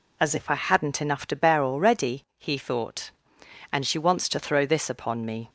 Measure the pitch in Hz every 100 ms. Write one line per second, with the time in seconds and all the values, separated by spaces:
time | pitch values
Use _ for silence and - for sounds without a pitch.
0 | _ _ 156 143 - 143 - 185 147 -
1 | 147 143 - 139 165 156 135 135 202 240
2 | 123 135 _ _ - 139 - 120 110 -
3 | - _ _ _ - - - 143 131 160
4 | 170 180 - 156 - 147 139 156 - 127
5 | - 117 113 113 113